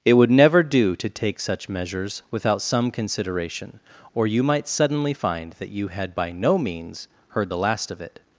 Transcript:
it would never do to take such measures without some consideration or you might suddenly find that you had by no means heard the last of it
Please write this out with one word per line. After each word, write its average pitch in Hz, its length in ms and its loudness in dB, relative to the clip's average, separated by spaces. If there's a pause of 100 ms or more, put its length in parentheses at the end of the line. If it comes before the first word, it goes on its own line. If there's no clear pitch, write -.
it 120 100 6
would 120 180 8
never 156 320 8
do 123 320 2
to 107 140 -6
take 104 300 -4
such - 300 -6
measures 95 640 -6
without 107 300 0
some 120 280 -2
consideration 92 880 -8 (360)
or 113 100 0
you 110 160 0
might 147 260 -2
suddenly 147 460 0
find 82 480 -6
that 98 120 -10
you 101 160 -4
had 92 280 -8
by 87 180 -4
no 120 280 0
means 85 480 -8 (220)
heard 101 220 -4
the 87 80 -4
last 104 340 -2
of 87 100 -12
it - 180 -16 (200)